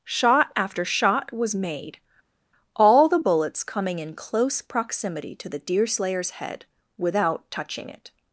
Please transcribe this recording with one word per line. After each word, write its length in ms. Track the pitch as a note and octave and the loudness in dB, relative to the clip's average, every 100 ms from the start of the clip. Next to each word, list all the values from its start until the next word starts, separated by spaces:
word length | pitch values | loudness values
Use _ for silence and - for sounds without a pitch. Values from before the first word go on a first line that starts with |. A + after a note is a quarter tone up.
Shot 480 | - - A#3+ C#4 - | -8 0 4 4 2
after 280 | - G3 - | -2 -4 -4
shot 480 | F3 - G#3 A#3+ - | -4 2 2 2 -4
was 220 | A3+ A3+ | -4 -2
made; 460 | G3 F#3 D3+ - - _ _ _ _ _ _ _ | -2 -4 -6 -10 -16 _ _ _ _ _ _ _
all 320 | - G#3+ B3+ D#4 | 4 8 8 6
the 120 | F4 | 4
bullets 460 | A3 E3 D3+ - | 2 2 0 -6
coming 360 | - G#3+ F#3+ E3+ | -8 -4 -4 -4
in 160 | D#3 | -8
close 460 | D#3+ - A3 C4 - | -12 -4 0 0 -2
proximity 760 | - A#3+ A3+ - G3 D#3 C#3+ - | -4 -6 -4 -6 -6 -6 -10 -12
to 120 | - | -10
the 100 | C#3+ | -8
Deerslayer's 720 | - F#3 A3+ - F#3 F#3 F3+ | -2 0 0 0 -2 -4 -6
head, 340 | - - - - _ _ - | -8 -10 -10 -16 _ _ -4
without 540 | F3 G3+ F3 D#3+ _ | -2 0 0 -2 _
touching 380 | - D3+ - - | -10 -10 -10 -12
it. 220 | - - _ _ | -16 -20 _ _